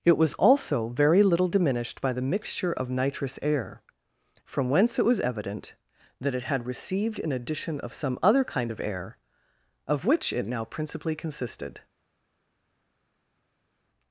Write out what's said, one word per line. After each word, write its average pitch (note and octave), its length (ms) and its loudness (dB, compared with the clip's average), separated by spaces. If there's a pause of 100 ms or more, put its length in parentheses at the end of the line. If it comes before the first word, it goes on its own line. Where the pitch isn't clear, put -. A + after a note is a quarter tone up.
It E3 140 6
was D3+ 180 2
also D#3+ 540 2
very D3 320 4
little F3+ 260 4
diminished D3+ 540 0
by C3 100 0
the B2 120 -2
mixture F3 500 -2
of B2 160 -4
nitrous C3 520 -2
air. B2+ 400 -2 (640)
From B2+ 240 -2
whence F#3 280 2
it A#3 80 2
was A3+ 140 4
evident, G#2+ 560 -4 (440)
that C3 160 -2
it B2 80 -4
had B2+ 220 -2
received G3+ 540 -2
an D#3+ 120 -2
addition C#3 500 -4
of - 120 -8
some C3 280 -2
other B3+ 220 6
kind A#2+ 280 -2
of G#2+ 100 -6
air, F#2+ 380 -4 (680)
of D3 200 -2
which D#4 260 0
it A#2 140 -2
now A#2 180 -4
principally D#3 520 -6
consisted. - 680 -8 (2250)